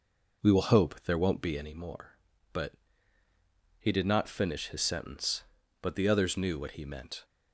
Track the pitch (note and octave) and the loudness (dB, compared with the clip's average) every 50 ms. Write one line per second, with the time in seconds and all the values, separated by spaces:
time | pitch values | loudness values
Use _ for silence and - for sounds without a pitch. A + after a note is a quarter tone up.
0 | _ _ _ _ _ _ _ _ - G#2 G2 F#2+ - - B2+ G#2+ F2 - - - | _ _ _ _ _ _ _ _ 4 6 6 6 6 6 6 6 6 4 -2 -8
1 | _ - E2+ E2 F2+ F#2+ - - - E2+ D2+ C#2+ D2 D2+ D2+ E2 F2 E2+ - - | _ -2 0 2 2 2 0 0 -4 -4 -4 -4 -8 -10 -10 -10 -10 -10 -10 -12
2 | - - _ _ _ _ _ _ _ _ _ F2 D2+ - - _ _ _ _ _ | -16 -20 _ _ _ _ _ _ _ _ _ -6 -6 -6 -10 _ _ _ _ _
3 | _ _ _ _ _ _ _ _ _ _ _ _ _ _ _ _ _ A2 F2+ F#2+ | _ _ _ _ _ _ _ _ _ _ _ _ _ _ _ _ _ 0 2 2
4 | F2 G2 G#2 G#2+ - - - - G#2 F2+ D2+ D2 - - - - - - F2 E2+ | 2 4 2 2 0 -2 -4 -2 -2 -2 -2 -6 -8 -10 -6 -4 -4 -2 -4 -4
5 | - - D2 - - - - - - _ _ _ _ _ _ _ - F#2 - - | -8 -10 -12 -6 -4 -4 -4 -6 -8 _ _ _ _ _ _ _ -6 -6 -2 0
6 | F#2+ G#2 G#2+ G2+ F#2+ F2 - F#2+ F#2 F#2 E2+ C#2+ C#2 C2+ - - D2 C#2 C#2+ C2+ | 2 4 4 4 2 0 0 -2 -2 -2 -2 -4 -6 -10 -10 -10 -10 -10 -10 -12
7 | - - - - - _ _ _ _ _ | -12 -12 -14 -16 -16 _ _ _ _ _